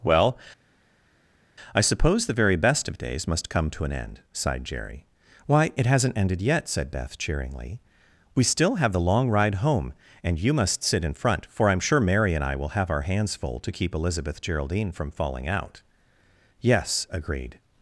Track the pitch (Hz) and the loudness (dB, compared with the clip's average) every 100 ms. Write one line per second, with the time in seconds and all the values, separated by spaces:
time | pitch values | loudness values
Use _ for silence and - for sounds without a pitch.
0 | - 80 110 131 - - _ _ _ _ | 6 6 6 2 -16 -20 _ _ _ _
1 | _ _ _ _ _ - - 101 - 110 | _ _ _ _ _ -20 -2 0 2 4
2 | 156 220 - 117 104 87 110 147 - - | 4 4 0 2 4 4 4 2 -4 -8
3 | 62 64 - 82 - 90 78 - 76 69 | -8 -6 -2 -4 -2 -2 -2 -2 -4 -4
4 | 55 50 _ - - 64 64 62 50 62 | -8 -14 _ -4 -4 -4 -6 -10 -10 -14
5 | _ _ _ - - 147 156 - 120 135 | _ _ _ -16 2 2 2 0 2 4
6 | 127 110 95 92 104 160 - - 69 67 | 2 0 0 0 0 -2 -2 -6 -4 -6
7 | 64 - - 73 64 67 60 104 _ _ | -8 -8 -6 -4 -6 -10 -12 -14 _ _
8 | _ _ _ - 120 - 170 240 120 92 | _ _ _ 0 2 2 2 2 2 2
9 | 87 107 131 104 104 98 139 127 64 - | 4 4 4 2 2 2 0 0 -2 -10
10 | - - - 80 107 151 95 - - 95 | -20 -6 -2 0 2 2 0 -2 -2 0
11 | 80 - 123 98 - - 107 92 - 151 | -2 -2 -2 -2 -6 0 2 2 2 2
12 | 95 98 107 80 67 69 73 - 90 76 | 4 2 2 0 -2 -4 -4 -2 -2 -2
13 | 73 98 104 - 71 60 - - 87 80 | -2 -2 -2 -4 -6 -6 -8 -4 -4 -2
14 | 85 80 73 76 - 78 69 92 104 - | -2 -2 -6 -8 -4 -4 -2 -2 -4 -6
15 | 73 - 73 64 67 98 - - _ _ | -8 -4 -6 -4 -4 -6 -6 -18 _ _
16 | _ _ _ _ _ _ 117 110 - - | _ _ _ _ _ _ 2 2 2 -6
17 | - 92 78 69 64 - _ _ | -4 -8 -4 -6 -6 -14 _ _